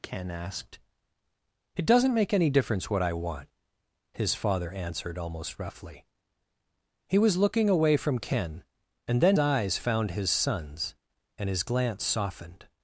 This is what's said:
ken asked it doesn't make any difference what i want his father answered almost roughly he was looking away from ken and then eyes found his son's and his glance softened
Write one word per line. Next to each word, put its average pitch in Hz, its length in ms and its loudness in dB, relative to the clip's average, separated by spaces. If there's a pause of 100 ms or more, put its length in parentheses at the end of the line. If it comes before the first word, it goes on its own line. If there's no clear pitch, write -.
ken 90 300 -6
asked 87 480 -8 (960)
it 165 100 -4
doesn't 247 280 4
make 220 200 2
any 175 160 4
difference 123 400 2
what 98 120 2
i 85 120 0
want 85 360 -6 (640)
his 104 220 0
father 92 360 0
answered 87 460 -6
almost 82 420 -8
roughly 87 460 -10 (1040)
he 190 100 2
was 202 200 4
looking 208 320 2
away 156 260 6
from 135 220 0
ken 85 460 -2 (460)
and 123 120 4
then 190 160 6
eyes 135 400 0
found 113 320 0
his 95 220 -2
son's 78 640 -4 (420)
and 101 100 -4
his 92 140 -2
glance 123 420 -2
softened 95 600 -6 (180)